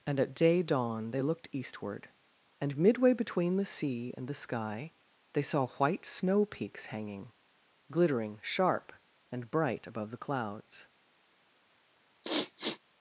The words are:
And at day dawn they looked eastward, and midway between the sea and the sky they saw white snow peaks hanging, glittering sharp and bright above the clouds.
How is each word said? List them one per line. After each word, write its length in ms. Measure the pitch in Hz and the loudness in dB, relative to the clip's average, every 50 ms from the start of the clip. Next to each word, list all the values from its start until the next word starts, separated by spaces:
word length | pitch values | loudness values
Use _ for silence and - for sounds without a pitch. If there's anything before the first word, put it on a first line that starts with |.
| _ | _
And 140 | 147 143 135 | -2 0 0
at 140 | 127 131 131 | 0 0 2
day 300 | - 165 165 170 180 180 | 4 4 6 6 4 2
dawn 480 | 156 156 131 123 117 113 110 110 113 | 2 2 2 2 0 -2 -4 -4 -2
they 100 | 120 135 | -2 0
looked 280 | 131 147 165 - - - | 0 0 -2 -4 -6 -8
eastward, 580 | - 135 120 - - - - 101 101 117 - - _ _ _ _ _ _ _ _ _ _ | -8 -6 -6 -6 -10 -8 -8 -8 -8 -8 -12 -18 _ _ _ _ _ _ _ _ _ _
and 160 | 147 143 135 | -4 -4 0
midway 360 | 143 165 208 240 254 254 254 254 | 6 6 6 6 8 6 4 6
between 440 | - 226 - - 180 175 175 185 | 4 0 -2 0 0 2 2 2
the 80 | 196 202 | 0 0
sea 480 | - - - - 143 123 117 120 123 - | -2 -4 -4 -2 -2 -2 -4 -6 -8 -8
and 100 | - 127 | -8 -6
the 80 | 123 143 | -8 -8
sky 580 | - - - 131 117 110 110 104 107 143 165 _ _ _ _ _ _ _ _ - | -8 -6 -4 -4 -4 -2 -4 -6 -6 -8 -12 _ _ _ _ _ _ _ _ -2
they 100 | 147 139 | -2 0
saw 240 | - - 147 131 | 2 2 2 2
white 380 | 120 - - 139 143 - - - | 2 2 2 2 2 2 0 -4
snow 400 | - - - - 180 196 208 208 | -10 -6 -2 0 2 4 4 2
peaks 420 | - - - 107 101 - - - | 2 -2 -8 -8 -8 -8 -12 -12
hanging, 460 | - - 110 107 104 101 98 104 120 _ _ _ _ _ _ _ _ _ _ _ _ | -10 -8 -8 -8 -8 -8 -10 -12 -14 _ _ _ _ _ _ _ _ _ _ _ _
glittering 480 | 139 165 175 156 139 117 110 107 104 107 | 2 4 4 4 4 0 -2 -4 -8 -8
sharp 520 | - - - - 185 180 123 - - - - - _ _ _ _ _ _ | -8 -4 0 2 4 4 4 2 -2 -10 -20 -20 _ _ _ _ _ _
and 180 | - 127 120 113 | -8 -8 -6 -2
bright 380 | - 160 160 131 104 - - | 0 2 2 2 0 -2 -6
above 260 | 87 113 113 104 107 | -8 -6 -6 -6 -6
the 100 | 120 - | -8 -10
clouds. 680 | - - 143 131 113 104 101 110 - _ - - - _ _ _ _ _ _ _ _ _ _ _ _ _ _ _ _ _ _ _ _ _ _ _ _ _ _ _ - - - - - - _ - - - - - _ _ _ _ | -6 -4 -4 -2 -2 -4 -6 -10 -14 _ -20 -20 -20 _ _ _ _ _ _ _ _ _ _ _ _ _ _ _ _ _ _ _ _ _ _ _ _ _ _ _ -6 -2 0 0 -2 -2 _ -6 -6 -6 -6 -6 _ _ _ _